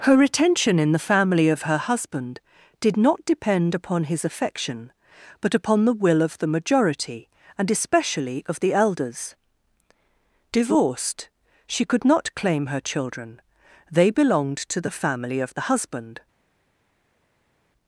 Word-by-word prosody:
Her 270 0 +6
retention 280 - +4
in 155 0 +3
the 165 - -1
family 185 -5 +4
of 155 -2 +1
her 155 0 +1
husband 150 - -4 0.4
did 215 -2 +1
not 300 +10 +3
depend 200 - 0
upon 175 -2 -3
his 165 0 -4
affection, 125 -6 -5 0.5
but 210 - -1
upon 215 -1 +2
the 245 - +4
will 175 -7 +3
of 160 - -4
the 165 - -2
majority, 160 - -1 0.3
and 200 +1 -2
especially 160 - 0
of 175 -4 -5
the 185 +1 +1
elders. 175 - -1 1.2
Divorced, 235 +1 0 0.4
she 240 - -1
could 245 +2 -1
not 315 +4 +3
claim 155 -8 -1
her 140 0 -4
children: 125 -4 -7 0.5
they 175 +5 +5
belonged 210 - +1
to 185 - -2
the 145 - -6
family 130 -4 -3
of 125 - -6
the - - -6
husband. 125 - -4
170 Hz, 140 wpm, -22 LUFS, 145-220 Hz, 1.2 s, Her